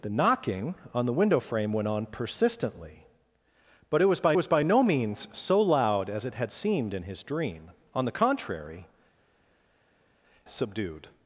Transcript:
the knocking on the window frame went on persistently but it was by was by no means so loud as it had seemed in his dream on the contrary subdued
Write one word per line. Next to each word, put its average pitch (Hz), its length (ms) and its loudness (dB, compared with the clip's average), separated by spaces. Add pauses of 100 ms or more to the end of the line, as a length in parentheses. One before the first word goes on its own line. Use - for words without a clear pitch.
the 107 80 -8
knocking 123 640 0 (220)
on 123 100 2
the 123 80 0
window 180 260 4
frame 107 340 -2
went 107 140 0
on 107 200 -2
persistently 110 960 -4 (880)
but 151 100 4
it 190 60 6
was 185 120 2
by 160 160 4
was 170 120 2
by 151 160 4
no 202 200 4
means 131 500 0
so - 280 2
loud 113 500 2
as 104 160 -4
it 123 80 -6
had 120 180 -4
seemed 151 400 -2
in 92 120 -6
his 95 180 -12
dream 92 480 -6 (240)
on 131 100 0
the 120 80 -2
contrary 90 760 -4 (1600)
subdued 98 640 -6 (180)